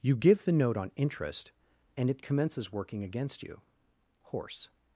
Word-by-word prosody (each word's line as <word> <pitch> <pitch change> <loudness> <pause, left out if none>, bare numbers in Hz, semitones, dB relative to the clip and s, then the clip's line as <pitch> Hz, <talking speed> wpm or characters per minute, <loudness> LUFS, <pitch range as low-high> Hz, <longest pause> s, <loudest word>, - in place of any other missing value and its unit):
You 135 +2 +5
give 195 - +7
the 180 - +3
note 130 -9 +4
on 95 -2 -4
interest 140 +1 -2 0.4
and 125 0 +1
it 135 0 -3
commences 140 -8 -1
working 100 +1 -6
against 120 +8 -6
you; - - -14 0.6
"horse." - - -8
135 Hz, 160 wpm, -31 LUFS, 110-145 Hz, 0.6 s, give